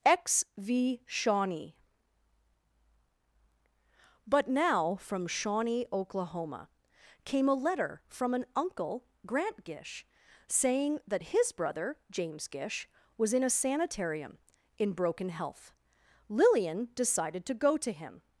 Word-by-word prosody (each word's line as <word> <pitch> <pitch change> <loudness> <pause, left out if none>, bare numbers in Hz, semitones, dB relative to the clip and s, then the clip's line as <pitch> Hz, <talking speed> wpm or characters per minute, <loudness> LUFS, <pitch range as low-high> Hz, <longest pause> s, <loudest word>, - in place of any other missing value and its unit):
X 350 +1 +6
V 245 +4 0
SHAWNEE 195 -10 0 2.5
But 285 +4 +4
now 260 - +3
from 185 -2 -5
Shawnee, 230 +6 0
Oklahoma, 180 -5 -5 0.5
came 275 0 +2
a 275 - +6
letter 320 +8 -1
from 250 -1 -2
an 250 0 -1
uncle, 270 -5 -3 0.2
Grant 310 - -2
Gish, - - -11 0.4
saying 280 +3 +3
that 195 -5 -3
his 475 +4 +4
brother, 290 -8 -4
James 165 -5 -5
Gish, 170 +9 -6 0.3
was 220 -1 +2
in 255 +1 +3
a 260 - +3
sanitarium, 215 - 0 0.4
in 205 -2 +1
broken 180 +1 -1
health. 165 - -8 0.6
Lillian 225 - +4
decided 185 -8 +1
to 265 - -2
go 285 +5 +4
to 250 -5 -3
him. 160 -6 -14
235 Hz, 115 wpm, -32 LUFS, 185-275 Hz, 2.5 s, X